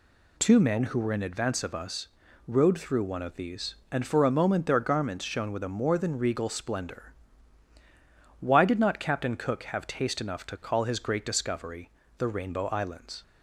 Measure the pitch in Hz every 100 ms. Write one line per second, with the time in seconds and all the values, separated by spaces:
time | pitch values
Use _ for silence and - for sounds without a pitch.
0 | _ _ _ _ - 233 139 107 123 123
1 | 110 107 95 92 123 123 87 85 87 -
2 | - _ _ - - 120 165 170 - 123
3 | 95 92 85 - 87 90 - - _ 135
4 | 120 151 139 139 180 190 156 127 117 147
5 | 135 92 - 131 107 101 95 98 135 170
6 | 180 131 120 117 113 - - 101 87 -
7 | - - - - - _ _ - _ _
8 | _ _ - - 127 139 185 220 214 -
9 | - 143 127 113 - 110 - 107 - -
10 | 127 - 107 90 - 98 - 113 113 117
11 | - 107 117 - - 87 85 85 87 _
12 | _ _ 123 104 92 90 98 104 95 85
13 | - - - _